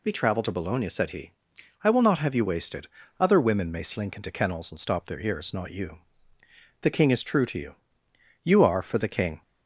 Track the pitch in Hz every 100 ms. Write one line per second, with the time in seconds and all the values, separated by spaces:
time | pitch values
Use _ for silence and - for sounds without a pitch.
0 | 220 - 117 107 107 90 82 123 95 -
1 | 90 85 - _ _ - - _ 208 247
2 | 226 156 151 127 98 85 - - - -
3 | - _ 185 196 113 101 87 82 - -
4 | 104 - 92 - 95 85 - 80 - 90
5 | - 73 104 80 - 95 87 90 87 78
6 | _ _ _ _ _ - _ _ 151 -
7 | 147 123 - 151 123 - 69 - _ _
8 | _ _ _ _ 165 202 113 90 - 113
9 | 110 - 90 78 _ _